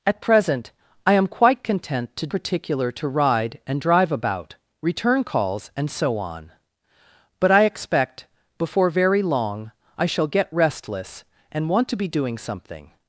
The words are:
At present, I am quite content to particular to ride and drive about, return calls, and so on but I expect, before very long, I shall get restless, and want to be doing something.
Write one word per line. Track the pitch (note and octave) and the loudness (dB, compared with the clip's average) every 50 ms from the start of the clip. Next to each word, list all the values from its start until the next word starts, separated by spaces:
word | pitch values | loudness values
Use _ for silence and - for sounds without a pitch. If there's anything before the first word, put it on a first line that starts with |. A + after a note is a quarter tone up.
| _ | _
At | G3 G#3 - | 0 -2 0
present, | - - A3+ G#3+ - - C#3+ B2+ - - _ _ _ _ _ _ _ | 2 4 4 4 6 4 -2 -2 -4 -10 _ _ _ _ _ _ _
I | F#3+ G3+ | 4 4
am | G3 G3 | 4 4
quite | F#3+ - - A#3 A#3+ C4 - - | 0 2 4 4 4 4 2 -2
content | - G#3 F#3 - - D3 B2+ B2 - _ | -2 -2 -2 -2 -4 -4 -4 -4 -6 _
to | - D#3+ | -8 -6
particular | C#3+ G3+ F#3 _ - F#3 E3 - - D3+ C3 B2+ B2 | -4 -4 -6 _ -2 -4 -4 -2 -4 -2 -2 -2 -4
to | B2 - - C#3+ | -4 -4 -6 -4
ride | C3 D3 C#3+ C#3 B2 A2+ A2+ A#2 - - _ | 0 2 2 2 2 2 0 -4 -6 -10 _
and | - C#3 C#3+ | -4 -4 -2
drive | - E3 E3+ F3+ F#3 D#3+ | 2 4 4 4 4 2
about, | D#3 A#2 A2+ A2+ G2 F2+ E2 _ - _ _ _ _ _ | 0 -2 -2 -2 -4 -4 -8 _ -20 _ _ _ _ _
return | - E3+ E3+ - - A#3+ B3+ C4+ B3+ | -4 -4 -2 0 0 2 2 2 0
calls, | - - B2 G2+ F#2 F#2+ G#2+ - - _ | 0 0 0 0 0 -2 -4 -8 -10 _
and | C#3 D3 D3+ | -6 -6 -6
so | - - D#3+ C3+ A#2 G#2+ | -4 -2 -2 -2 -2 -2
on | F#2+ F2 E2 E2 D#2 D#2+ _ _ _ _ _ _ _ _ _ _ _ _ _ _ _ _ _ _ | -4 -6 -8 -12 -14 -18 _ _ _ _ _ _ _ _ _ _ _ _ _ _ _ _ _ _
but | F3+ F#3 | 2 4
I | F#3+ G3+ G#3+ | 6 6 6
expect, | G#3 G#3 - - _ F3 D3 C3 - _ - - _ _ _ _ _ _ _ | 4 0 -4 -6 _ 0 0 0 0 _ -20 -20 _ _ _ _ _ _ _
before | E3+ D#3 - G3 F#3 F3+ | -6 -2 0 2 2 2
very | D3+ F#3 F#3 F#3 G3 G3+ | 2 2 2 2 2 2
long, | G3 F3 D3+ B2+ A2+ G#2 G2+ G#2+ A2 A2+ _ _ _ _ _ | 0 0 0 0 0 -2 -4 -8 -10 -14 _ _ _ _ _
I | - E3+ | -4 -4
shall | F3 - - D#3+ | -2 0 -2 -2
get | D3 - G3 F#3+ - | 0 0 -2 -2 -2
restless, | D#3 E3+ E3 D3+ - - - - G#2 F#2+ F#2+ - - - _ _ _ _ _ _ | 0 0 0 0 0 -6 -10 -8 -8 -8 -8 -10 -16 -20 _ _ _ _ _ _
and | - D#3 D#3 D#3 | -6 -4 -2 0
want | F3 A3+ B3 - | 0 0 0 0
to | - | -2
be | G3 G#3 | -4 -4
doing | E3+ - D#3 C3+ B2 A#2 A2 | -2 -2 -2 -2 -2 -4 -6
something. | - - G#2 F#2 _ - E2+ D#2 D2+ D#2 _ _ _ | -6 -8 -8 -8 _ -12 -14 -14 -14 -18 _ _ _